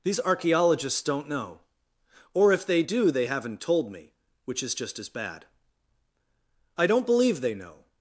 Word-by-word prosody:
These 195 +2 -1
archaeologists 165 -6 +2
don't 145 0 -4
know. 115 - -7 0.7
Or 200 +3 +6
if 190 0 +1
they 175 -3 +3
do 205 +7 +2
they 125 -4 -1
haven't 120 -4 -5
told 165 -9 0
me, 95 - -18 0.3
which - - -4
is - - -2
just - - -7
as - - -10
bad. - - -9 1.3
I 170 +1 +4
don't 240 +4 +2
believe 240 - +3
they 120 -4 -2
know. 90 -5 -17
165 Hz, 165 wpm, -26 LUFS, 130-190 Hz, 1.3 s, Or